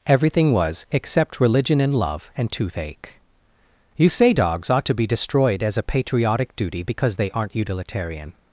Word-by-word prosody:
"Everything 155 Hz, +2 st, +4 dB
was, 85 Hz, -7 st, 0 dB
except 155 Hz, +3 st, 0 dB
religion 130 Hz, +4 st, +3 dB
and 140 Hz, 0 st, +1 dB
love 85 Hz, -, -3 dB
and 120 Hz, -4 st, -3 dB
toothache. 85 Hz, -, -6 dB, 0.8 s
You 170 Hz, +3 st, +5 dB
say 240 Hz, +7 st, +6 dB
dogs 85 Hz, -, 0 dB
ought 130 Hz, +2 st, +2 dB
to -, -, +1 dB
be 115 Hz, 0 st, 0 dB
destroyed 120 Hz, -1 st, +1 dB
as 105 Hz, -2 st, -1 dB
a -, -, -1 dB
patriotic 125 Hz, -2 st, -1 dB
duty 90 Hz, -5 st, -5 dB
because 120 Hz, -1 st, -2 dB
they 100 Hz, -3 st, -2 dB
aren't 110 Hz, -3 st, -5 dB
utilitarian. 90 Hz, -6 st, -6 dB
115 Hz, 160 wpm, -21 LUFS, 90-135 Hz, 0.8 s, say